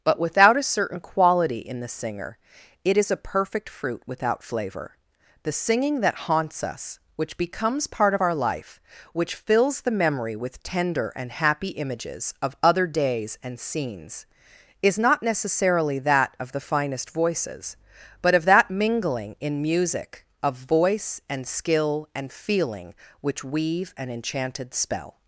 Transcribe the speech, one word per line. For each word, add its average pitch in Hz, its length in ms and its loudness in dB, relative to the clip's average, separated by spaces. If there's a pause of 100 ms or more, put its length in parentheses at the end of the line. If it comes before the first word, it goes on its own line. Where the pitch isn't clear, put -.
But 156 160 2
without 196 380 6
a 285 60 0
certain 185 360 -2
quality 175 600 4
in 123 200 -8
the 120 80 -6
singer 104 500 -8 (460)
it 190 140 4
is 208 140 2
a 190 60 2
perfect - 520 -2
fruit - 380 -4
without 123 360 -2
flavor. 104 540 -6 (460)
The 156 80 -2
singing 254 500 0
that - 240 0
haunts 160 380 0
us, - 340 -6 (180)
which - 220 -6
becomes 226 480 -2
part 202 300 2
of 196 80 0
our 175 140 2
life, 110 440 -4 (320)
which 170 240 -2
fills 240 460 2
the 247 100 0
memory 143 460 0
with 120 260 -8
tender 175 540 0
and 123 160 -8
happy 156 360 0
images 113 720 -6
of 135 220 -2
other 170 240 4
days 131 560 -2
and 123 160 -10
scenes, 110 680 -8 (540)
is 196 160 2
not 247 260 2
necessarily 180 760 0
that 135 400 2
of 127 140 -8
the 139 80 -4
finest 143 500 -2
voices, - 640 -4 (460)
but 175 140 4
of 160 100 4
that 196 260 6
mingling 185 680 -2
in 147 200 -2
music 160 640 -2 (160)
of 139 140 -2
voice 160 640 0 (100)
and 135 200 -6
skill 151 680 0
and 135 160 -8
feeling 113 640 -4 (240)
which 143 240 -4
weave 160 540 -4
an 131 120 -8
enchanted 127 640 -6
spell. - 440 -6 (100)